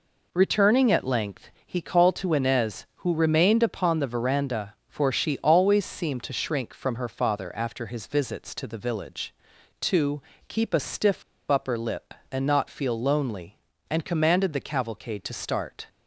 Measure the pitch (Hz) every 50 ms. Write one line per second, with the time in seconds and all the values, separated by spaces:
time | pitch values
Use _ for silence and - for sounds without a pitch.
0 | _ _ _ _ _ _ _ 175 190 - - - 196 208 226 262 262 240 185 -
1 | - 131 127 117 107 104 95 - - - _ _ _ _ - 175 - - - 175
2 | 175 185 180 - - 180 160 143 131 131 135 127 117 110 - - - _ _ _
3 | - 180 165 151 160 160 156 156 170 196 226 233 226 214 - - 185 170 165 160
4 | 147 120 120 120 117 127 135 143 143 131 127 110 101 101 - _ _ _ - -
5 | 147 135 127 - - 156 143 - - 151 160 180 185 202 202 208 190 - - -
6 | 175 156 135 123 - - 120 - - - 165 139 127 - - - - 135 117 117
7 | 127 117 - - 127 113 104 - 98 - - - 117 117 - - 120 - 123 113
8 | - - - 147 135 - 110 - _ - - - - 113 113 104 92 123 117 101
9 | 82 71 - - - - _ _ _ _ _ _ _ _ _ _ - - - 170
10 | 147 143 143 147 _ - - _ _ _ - 220 226 - - 147 - - - -
11 | - 208 185 - - _ _ _ _ - 143 131 - - 123 113 117 117 98 87
12 | _ _ - _ _ _ - 135 135 143 147 143 - - - - 143 127 117 113
13 | 120 135 147 151 143 123 107 95 85 87 _ _ _ _ _ _ _ _ 151 165
14 | - - 175 160 156 160 175 185 190 175 139 139 - - 156 139 117 113 107 _
15 | - 123 110 101 _ - 120 - - - 131 104 87 69 _ - - - _ _
16 | _